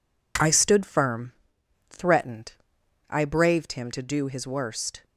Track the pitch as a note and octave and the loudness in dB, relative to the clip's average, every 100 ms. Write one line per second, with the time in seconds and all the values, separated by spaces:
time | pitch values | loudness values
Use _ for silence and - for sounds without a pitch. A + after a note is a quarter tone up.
0 | _ _ _ - D#3 D#3 - G#3 G3 - | _ _ _ 0 2 4 4 4 4 0
1 | C3+ A#2 B2 _ _ _ _ _ _ - | 2 -2 -8 _ _ _ _ _ _ -4
2 | F3+ D#3+ C3 A2+ A2+ _ _ _ _ _ | 2 2 2 -12 -14 _ _ _ _ _
3 | _ D3+ D3 D#3 E3+ E3+ - - A#2+ C3 | _ -4 -2 2 4 2 -2 -10 -8 -10
4 | B2+ D3 C3+ C3 C3 C#3 A#2+ - - - | -6 -4 -4 -8 -8 -6 -6 -6 -10 -10
5 | _ | _